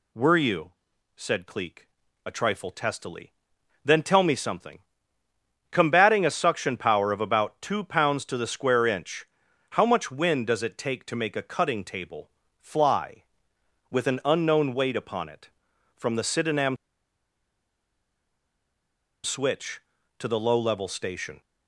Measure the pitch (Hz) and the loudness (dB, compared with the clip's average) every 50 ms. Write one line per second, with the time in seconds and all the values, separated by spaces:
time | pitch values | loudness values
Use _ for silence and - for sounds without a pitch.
0 | _ _ _ 113 123 156 170 170 147 120 98 80 78 - _ _ _ _ _ _ | _ _ _ 0 4 4 4 4 4 0 0 -2 -6 -12 _ _ _ _ _ _
1 | _ _ _ - - - 117 95 87 - - 107 92 82 _ - _ _ _ _ | _ _ _ -16 -4 -2 -2 -2 -4 -8 -8 -8 -8 -8 _ -20 _ _ _ _
2 | _ _ _ _ _ - - - 120 110 98 - - 92 - - - 110 - - | _ _ _ _ _ -12 -6 -2 -2 -2 -2 -2 -8 -12 -10 -4 -4 -4 -4 -4
3 | - 92 82 - - - _ _ _ _ _ _ _ _ _ _ _ 135 156 160 | -12 -14 -14 -14 -18 -20 _ _ _ _ _ _ _ _ _ _ _ 4 4 4
4 | 151 - 185 196 185 165 131 - - 117 95 87 _ 76 76 - _ _ _ _ | 4 4 4 4 6 4 0 0 -2 -6 -6 -8 _ -18 -20 -20 _ _ _ _
5 | _ _ _ _ _ _ _ _ _ _ _ _ _ _ - 175 175 151 143 175 | _ _ _ _ _ _ _ _ _ _ _ _ _ _ 2 4 4 6 8 6
6 | 190 214 220 208 180 151 - - - 175 160 - - 147 123 - - 117 110 104 | 8 6 6 4 2 0 0 2 0 0 0 0 -4 -4 -4 0 2 2 4 4
7 | 101 104 101 98 110 98 113 110 107 - _ _ - - 196 214 190 _ - 160 | 2 0 0 -2 0 0 2 2 2 0 _ _ -8 -6 -6 -6 -6 _ 0 2
8 | 151 143 143 139 - - 135 123 117 110 - - 139 131 123 120 117 117 104 90 | 2 2 0 -2 -4 -6 -4 -4 -4 -6 -6 -2 2 2 4 4 4 2 0 -2
9 | 80 - - - - _ _ _ _ _ _ _ _ _ - - 202 233 240 220 | -6 -10 -14 -16 -16 _ _ _ _ _ _ _ _ _ 0 2 4 4 2 0
10 | - - 131 135 165 180 156 131 117 107 117 104 117 107 - - - 139 131 - | 0 -6 -4 -2 0 0 0 0 0 0 -2 -2 -2 -8 -8 -8 -8 -8 -8 -8
11 | _ - 120 117 113 104 - 107 98 - - - 180 151 123 104 92 - - 95 | _ -10 -6 -6 -6 -4 -6 -8 -10 -6 -4 -2 -2 -2 -2 -6 -8 -10 -10 -12
12 | 87 - 82 76 76 _ _ _ _ _ _ _ _ - - 151 151 139 120 92 | -12 -12 -14 -16 -16 _ _ _ _ _ _ _ _ -6 0 2 2 4 2 0
13 | 71 - - - _ _ _ _ _ _ _ _ _ _ _ _ _ _ 120 127 | -2 -8 -16 -20 _ _ _ _ _ _ _ _ _ _ _ _ _ _ -2 0
14 | 120 139 127 127 - 143 156 175 165 160 156 156 151 135 120 131 135 131 120 107 | 0 0 -2 0 2 2 2 2 4 2 2 2 2 0 0 -2 -2 -2 -2 -4
15 | - - 107 90 82 76 76 _ - - _ _ _ _ _ _ _ _ _ _ | -6 -6 -8 -8 -8 -8 -12 _ -20 -20 _ _ _ _ _ _ _ _ _ _
16 | - 123 113 113 110 - - 165 156 160 151 147 139 135 131 - _ _ _ _ | -4 -2 -2 -2 -2 -2 -2 -2 0 0 0 0 0 0 -2 -4 _ _ _ _
17 | _ _ _ _ _ _ _ _ _ _ _ _ _ _ _ _ _ _ _ _ | _ _ _ _ _ _ _ _ _ _ _ _ _ _ _ _ _ _ _ _
18 | _ _ _ _ _ _ _ _ _ _ _ _ _ _ _ _ _ _ _ _ | _ _ _ _ _ _ _ _ _ _ _ _ _ _ _ _ _ _ _ _
19 | _ _ _ _ - - - - 131 135 104 _ - - - - _ _ _ _ | _ _ _ _ -8 -8 -6 -2 -2 -2 -2 _ -8 -14 -14 -14 _ _ _ _
20 | _ _ _ _ - 113 117 110 110 117 120 120 117 113 107 98 98 90 - - | _ _ _ _ -6 -4 -4 0 2 2 2 2 2 -2 -2 -2 -6 -8 -8 -8
21 | - 95 92 87 - - 76 73 _ _ _ _ _ | -8 -8 -8 -8 -10 -12 -14 -18 _ _ _ _ _